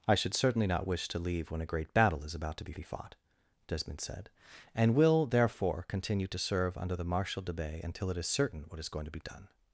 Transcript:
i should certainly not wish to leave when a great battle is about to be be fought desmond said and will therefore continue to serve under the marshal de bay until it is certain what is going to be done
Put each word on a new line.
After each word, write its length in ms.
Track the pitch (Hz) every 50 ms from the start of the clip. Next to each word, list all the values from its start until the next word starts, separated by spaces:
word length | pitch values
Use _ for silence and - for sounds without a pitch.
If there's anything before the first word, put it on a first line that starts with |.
| _
i 80 | - 104
should 180 | - - 95 -
certainly 340 | - - 131 117 117 107
not 200 | 95 90 - -
wish 200 | 92 90 85 - -
to 100 | - 87
leave 320 | 87 90 87 85 80 -
when 100 | 80 80
a 40 | 80
great 280 | 76 - 80 78 - _
battle 300 | 110 113 101 82 71 73
is 100 | 76 82
about 240 | 76 78 78 78
to 60 | - -
be 100 | - -
be 100 | -
fought 340 | - - - - - - - _ _ _ _ _ _ _ _ _ _ -
desmond 320 | 85 78 - - 71 71
said 300 | - - - - - - _ _ _ - - - - - _
and 220 | 117 113 113 113
will 300 | 139 160 160 160 160 156
therefore 580 | 120 120 120 120 117 - - 98 90 80 - 90
continue 420 | - - 98 - - 107 98 95 -
to 100 | - 90
serve 380 | - - 101 92 92 90 92
under 200 | - 90 87 90
the 80 | 85 85
marshal 380 | 87 87 90 95 - - 104
de 120 | 95 92 85
bay 260 | 82 80 78 78 82 -
until 260 | 90 85 - 98 92
it 80 | 90 87
is 80 | 85
certain 360 | - - - 139 - - 78 76 -
what 120 | - 80
is 80 | 78 -
going 180 | - 78 76
to 60 | 76
be 80 | 76 78
done 280 | - - - - 98 - _ _ _ _